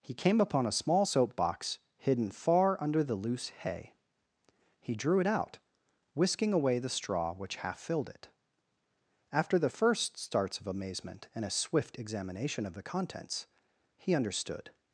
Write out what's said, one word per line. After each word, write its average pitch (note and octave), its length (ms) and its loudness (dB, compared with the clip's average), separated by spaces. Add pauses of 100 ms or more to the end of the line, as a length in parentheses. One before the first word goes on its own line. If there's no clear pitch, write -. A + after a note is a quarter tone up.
He - 120 -10
came G#3 280 4
upon C#3 240 4
a G#2+ 60 0
small F3+ 340 2
soap B2+ 320 2
box - 440 -2 (180)
hidden A#2+ 340 0
far F#3 520 2
under D3+ 200 2
the C3 120 0
loose A2+ 340 -4
hay. - 460 -8 (840)
He A#2+ 140 -4
drew D#3 240 2
it F3+ 80 2
out, - 320 0 (560)
whisking F#3+ 380 2
away C3+ 260 4
the B2+ 100 -4
straw E2+ 460 -2
which F#2+ 220 -8
half F#2 220 -6
filled D#3+ 300 -2
it. - 200 -18 (1040)
After D#3+ 280 2
the D3+ 100 4
first - 500 2
starts - 440 -2
of G2 60 -10
amazement F#2+ 680 -8
and A2+ 100 -4
a G2 60 -4
swift - 460 -2
examination G#2 680 -4
of F2 80 -8
the F#2+ 80 -10
contents, - 640 -6 (500)
he F#3 180 0
understood. G2+ 560 -2 (220)